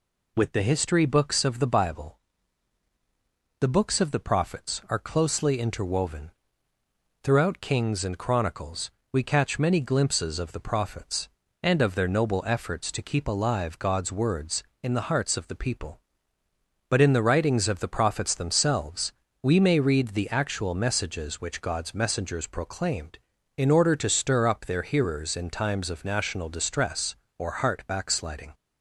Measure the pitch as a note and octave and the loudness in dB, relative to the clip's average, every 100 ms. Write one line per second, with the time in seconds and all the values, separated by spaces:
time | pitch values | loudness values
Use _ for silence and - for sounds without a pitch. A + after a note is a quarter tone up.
0 | _ _ _ - G#2 G#2+ G2+ D#3+ - F3 | _ _ _ 0 0 2 0 0 2 2
1 | D3 D3 D3 - C#3 A#2+ C3 A#2 F2 D#2 | 4 2 2 0 0 0 2 2 2 -4
2 | D2+ - _ _ _ _ _ _ _ _ | -12 -16 _ _ _ _ _ _ _ _
3 | _ _ _ _ _ _ C3+ D3+ G#3+ - | _ _ _ _ _ _ 2 2 2 0
4 | E3+ B2 - G2 F2 - - - - A2 | 0 -2 0 0 0 -6 -10 -10 -6 -6
5 | - D#3+ D#3+ - D3 C3 A#2 - F#2 F#2 | -2 0 0 0 -2 0 -2 -2 -2 0
6 | F#2 D2+ D#2 _ _ _ _ _ _ _ | -2 -6 -14 _ _ _ _ _ _ _
7 | _ _ - C#3 F3 F3+ - C3 A2+ G2+ | _ _ 2 4 4 -2 -2 0 2 0
8 | F#2+ F#2 - B2 G2 - D2+ E2 - _ | -4 -4 0 2 2 -4 -12 -10 -12 _
9 | _ C3 B2 D3 C#3 - D#3 F3+ B2 C3+ | _ -2 2 2 2 0 2 2 2 2
10 | C#3 - E2 D#2+ F2 G#2 - A2 G2 E2+ | 2 0 -2 -4 -6 -8 -2 -2 -2 -6
11 | - - - _ _ _ E3+ F3 A2 F#2+ | -8 -8 -8 _ _ _ 0 4 2 2
12 | F#2 G2+ A2+ F#2+ G#2+ A#2 - E2 - - | 2 2 2 0 0 -2 -2 -8 -6 -10
13 | - C#3+ - G2+ A2 A2 E2+ - G2 F#2+ | -2 -2 -2 0 0 0 -4 -2 0 0
14 | F2+ F#2+ A#2 E2 D#2+ - - _ B2+ B2 | -2 -2 -2 -2 -4 -8 -8 _ -4 -2
15 | - D#3+ - - - - C3 A#2 D#2 - | 0 -2 0 -4 -4 -6 -6 -6 -10 -14
16 | _ _ _ _ _ _ _ _ _ B2+ | _ _ _ _ _ _ _ _ _ 4
17 | C#3+ B2+ A2 C#3+ D#3+ B2 G2+ G2+ - - | 6 6 4 4 4 2 0 -2 -4 2
18 | G#2+ - G2+ - E2+ - D3+ C3 D2+ - | 2 2 -4 -4 0 2 2 0 -4 -6
19 | - _ _ _ B2+ F3 F#3+ E3 C3+ C3+ | -8 _ _ _ 4 6 6 6 4 4
20 | B2 G#2 G2 A#2+ C#3 - G2 F2 A#2+ - | 2 -2 0 -2 -2 -4 -2 0 0 0
21 | F#2 - D2+ - F2 - F#2 E2 E2+ F#2+ | -4 -6 -8 -8 -8 -8 -4 -4 -6 -4
22 | A2+ - F#2+ E2+ - - E2 - F3 G#2 | -2 -2 -4 -6 -6 -8 -8 -4 -4 -4
23 | D#2 - _ _ _ - C3+ D#3 E3+ D3+ | -8 -20 _ _ _ -2 4 6 6 2
24 | G#2+ - - B2+ A#2 G#2+ - F2+ - D3 | 0 0 2 2 2 0 -4 -6 0 0
25 | G2 D2+ D#2+ F2 F2 - G#2+ G2 F2 E2+ | 0 -4 -6 -6 -6 -4 -2 -2 -4 -6
26 | G2 G#2 - G2 D#2+ D#2+ - - B2 - | -4 -2 -2 -6 -6 -4 -4 -2 -2 -2
27 | - - _ - E2+ - C3 G2 - F#2+ | -8 -8 _ -8 -6 -2 -2 -2 -6 -6
28 | - - D#2+ D2+ C#2+ - _ _ | -2 -4 -4 -10 -14 -20 _ _